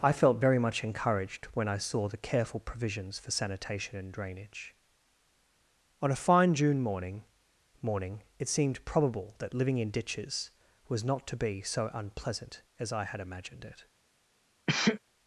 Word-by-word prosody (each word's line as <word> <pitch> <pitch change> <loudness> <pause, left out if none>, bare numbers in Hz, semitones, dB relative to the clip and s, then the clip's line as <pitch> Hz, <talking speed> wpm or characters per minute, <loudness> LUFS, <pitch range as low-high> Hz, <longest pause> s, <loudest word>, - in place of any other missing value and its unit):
I 140 0 +8
felt 125 -4 +6
very 130 0 +7
much 115 -1 +2
encouraged 110 -3 -1
when 110 -3 0
I 100 - 0
saw 105 +1 -1
the 110 - -8
careful 120 -3 -1
provisions 105 -3 -5
for - - -10
sanitation 100 0 -2
and 95 0 -10
drainage. 95 0 -9 1.3
On 140 - +2
a 135 - 0
fine 180 -1 +9
June 145 -2 +4
morning 100 -2 -3 0.6
morning 100 0 -3 0.2
it 140 - -4
seemed 140 -4 +2
probable 115 - +1
that - - -7
living 130 +1 +2
in 115 -3 0
ditches - - -3 0.4
was 115 -2 -1
not 135 +1 -1
to - - -5
be 110 -5 -2
so 110 +2 -1
unpleasant 105 -2 -7 0.2
as - - -4
I - - -1
had - - -7
imagined 90 -1 -11
it. - - -17
110 Hz, 155 wpm, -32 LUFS, 100-130 Hz, 1.3 s, fine